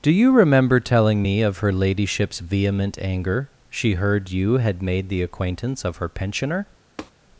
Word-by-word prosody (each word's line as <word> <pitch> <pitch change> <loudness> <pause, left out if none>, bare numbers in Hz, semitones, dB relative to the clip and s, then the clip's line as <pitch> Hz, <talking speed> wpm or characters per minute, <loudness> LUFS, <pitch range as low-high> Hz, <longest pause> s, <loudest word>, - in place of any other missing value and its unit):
Do 150 - +2
you 220 +11 +6
remember 135 - +6
telling 110 -4 +2
me 100 +2 +1
of 100 -3 0
her 105 -2 0
ladyship's 95 +1 -1
vehement 100 +2 -2
anger 95 +8 -3 0.2
she 110 -4 -1
heard 100 0 -1
you 100 +7 +1
had 105 -6 -1
made 95 0 -3
the 95 -2 -2
acquaintance 95 +8 -5
of 85 -2 -4
her 85 -1 -5
pensioner?' 135 - -4
100 Hz, 160 wpm, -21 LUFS, 95-125 Hz, 0.2 s, you